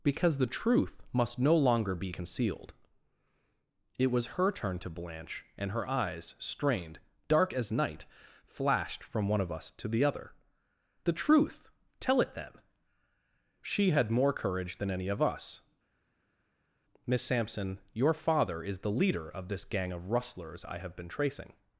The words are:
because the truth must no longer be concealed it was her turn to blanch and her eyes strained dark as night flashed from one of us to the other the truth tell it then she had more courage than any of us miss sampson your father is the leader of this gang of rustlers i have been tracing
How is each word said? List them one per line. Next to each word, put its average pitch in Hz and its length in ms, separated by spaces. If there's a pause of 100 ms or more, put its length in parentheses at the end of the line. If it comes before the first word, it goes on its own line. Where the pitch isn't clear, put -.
because 147 340
the 131 100
truth - 560 (100)
must 123 260
no 143 160
longer 117 400
be 90 180
concealed - 600 (1200)
it 123 160
was 120 240
her 190 160
turn 92 280
to 92 100
blanch 82 540 (120)
and 101 160
her 110 140
eyes 95 520
strained 90 640 (260)
dark 160 260
as 123 200
night 110 320 (400)
flashed 131 580
from 101 260
one 104 120
of 87 100
us 80 220
to - 160
the 113 160
other - 300 (680)
the 165 100
truth - 580 (280)
tell 262 220
it - 140
then - 180 (1080)
she 196 300
had 123 200
more 135 220
courage 92 460
than 98 120
any 92 180
of 107 120
us - 420 (1400)
miss 123 160
sampson 104 600 (120)
your 135 200
father 110 500
is 95 160
the 104 120
leader 107 380
of 92 200
this 98 160
gang 92 260
of 90 200
rustlers 85 520
i 80 140
have 85 180
been 87 140
tracing - 460 (240)